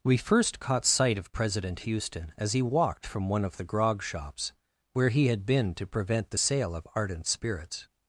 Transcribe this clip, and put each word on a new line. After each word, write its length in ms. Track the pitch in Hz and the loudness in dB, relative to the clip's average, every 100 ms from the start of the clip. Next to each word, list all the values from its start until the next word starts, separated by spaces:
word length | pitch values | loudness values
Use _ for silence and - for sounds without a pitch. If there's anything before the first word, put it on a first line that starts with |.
"We 140 | 127 127 | 4 2
first 420 | - 226 220 - | 4 4 4 -2
caught 240 | - 127 | -4 0
sight 360 | - - 131 101 | 2 4 2 2
of 120 | 90 | -4
President 500 | - 113 104 90 85 | -2 0 0 -2 -4
Houston 500 | 113 110 - - 80 | -2 -2 -2 -8 -10
as 180 | - 107 | -4 0
he 80 | 123 | 0
walked 420 | 123 143 160 - | 2 2 0 -2
from 240 | - 110 95 | -6 -2 0
one 160 | 104 | 2
of 120 | 98 - | 0 -4
the 60 | |
grog 380 | 87 107 110 101 | -4 0 2 0
shops, 500 | - 85 73 - - _ _ _ _ | -4 -8 -10 -8 -10 _ _ _ _
where 160 | 127 127 | 2 4
he 180 | 127 135 | 4 4
had 180 | 113 | 2
been 300 | 98 135 101 | 2 2 2
to 100 | 85 | -2
prevent 460 | 98 113 98 113 104 | -4 -4 0 -2 -2
the 80 | - | -2
sale 360 | - 139 98 | 0 0 -2
of 140 | 85 - 110 | -4 -6 -4
ardent 300 | 104 82 - | -4 -4 -4
spirits. 640 | - 117 90 82 - - _ | -4 -2 -4 -6 -14 -14 _